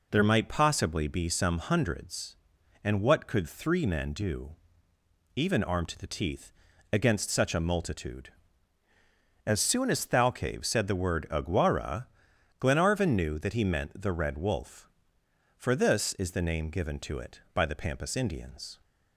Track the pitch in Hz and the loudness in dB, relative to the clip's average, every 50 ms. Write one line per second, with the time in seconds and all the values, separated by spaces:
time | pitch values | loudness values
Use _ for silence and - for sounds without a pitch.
0 | _ _ - 104 104 104 110 113 98 - - - - - - - - 87 80 82 | _ _ 2 4 6 6 6 4 2 0 2 4 4 4 4 2 0 0 0 0
1 | 76 71 - 90 85 85 - - 101 87 85 85 - - 170 175 143 87 67 - | -2 0 -2 -2 -2 -2 0 0 2 2 0 0 0 0 0 2 2 0 -2 -6
2 | - - - - - - - _ _ _ _ _ _ _ _ _ - 101 104 98 | -8 -12 -12 -12 -12 -14 -16 _ _ _ _ _ _ _ _ _ -2 0 0 2
3 | 101 123 160 - - - - 107 85 76 - - - 156 175 185 160 104 82 73 | 4 4 4 4 2 -2 -2 -2 -2 -2 -8 -6 -2 0 0 2 2 0 0 0
4 | 69 71 76 - 104 95 71 62 65 80 82 _ _ _ _ _ _ _ _ _ | -2 -4 -4 -4 -4 -4 -4 -6 -8 -12 -16 _ _ _ _ _ _ _ _ _
5 | _ _ _ _ _ _ _ 123 151 190 190 117 87 - 90 87 82 - - - | _ _ _ _ _ _ _ -4 -2 0 2 0 0 0 0 -2 -2 -4 -8 -14
6 | - - - - 104 82 69 - - - _ _ _ _ _ _ _ _ - 107 | -12 -12 -6 -4 -4 -4 -4 -6 -12 -20 _ _ _ _ _ _ _ _ -2 2
7 | - 123 107 98 - - - - 113 - - 85 82 85 87 85 - - 78 - | 4 2 2 2 -2 -2 0 0 0 0 0 -2 0 0 0 0 -2 -4 -8 -8
8 | - 69 62 65 65 - _ _ _ _ _ _ _ _ _ _ _ _ _ _ | -8 -10 -10 -10 -16 -18 _ _ _ _ _ _ _ _ _ _ _ _ _ _
9 | _ _ _ _ _ _ _ _ _ 113 107 101 - - - 247 269 254 165 - | _ _ _ _ _ _ _ _ _ 0 0 2 2 0 0 0 2 2 0 0
10 | - - - 127 120 123 120 - - 62 53 57 - - - 117 104 98 101 90 | 0 0 2 4 4 4 2 0 -6 -4 -4 -4 -4 0 0 0 0 0 0 0
11 | 90 90 85 80 - - 76 73 67 - 85 117 165 190 123 69 53 60 73 110 | 0 0 0 -2 -2 -2 -4 -4 -2 2 2 4 4 4 2 0 -2 -4 -6 -6
12 | 127 _ _ _ _ _ _ _ _ _ _ _ - 131 139 156 175 202 214 196 | -8 _ _ _ _ _ _ _ _ _ _ _ 2 4 4 6 6 4 4 4
13 | 202 180 123 95 82 76 76 78 - 101 98 120 107 95 85 71 71 71 - - | 2 2 4 2 2 0 -2 -2 -4 -4 -2 0 0 2 0 0 -2 -6 -10 -6
14 | 98 101 87 80 80 73 71 73 85 104 95 67 - - - - - _ _ _ | -4 -2 -2 0 -2 -2 -2 -2 -2 -2 -2 -2 -4 -10 -20 -20 -20 _ _ _
15 | _ _ _ _ _ _ _ _ _ _ _ _ - 127 123 151 233 220 123 104 | _ _ _ _ _ _ _ _ _ _ _ _ -2 0 0 2 4 2 4 2
16 | - - - - 95 87 - 95 87 85 80 80 78 80 78 92 82 78 73 71 | 0 -4 -2 -4 -4 -2 0 0 0 0 0 -2 -4 -4 -4 -4 -4 -4 -4 -8
17 | - - 78 64 60 - - - _ _ _ 92 85 73 76 - - 87 67 - | -6 -6 -8 -8 -8 -10 -16 -20 _ _ _ 0 0 0 0 -6 -4 -6 -6 -6
18 | - - - 131 127 101 76 64 60 64 65 - - - - _ _ _ _ _ | -8 -6 -4 -4 -2 -4 -4 -6 -10 -14 -14 -16 -16 -16 -16 _ _ _ _ _
19 | _ _ _ | _ _ _